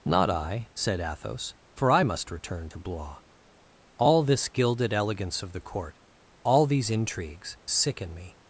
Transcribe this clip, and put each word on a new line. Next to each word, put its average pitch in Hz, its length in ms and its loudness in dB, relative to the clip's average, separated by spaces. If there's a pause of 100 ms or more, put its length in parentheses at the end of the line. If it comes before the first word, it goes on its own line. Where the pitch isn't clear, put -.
"Not 87 260 4
I," 87 420 -4
said 92 280 -2
Athos, - 540 -8 (200)
"for 131 160 2
I 175 120 6
must 98 280 -2
return 82 400 -8
to 82 100 -14
Blois. 82 420 -8 (800)
All 156 240 6
this 139 280 2
gilded 120 420 2
elegance 104 500 -2
of 92 100 -12
the 90 80 -8
court, 85 380 -10 (460)
all 139 220 6
these 135 240 0
intrigues, 92 680 -4 (100)
sicken - 480 -2
me. 87 240 -16 (120)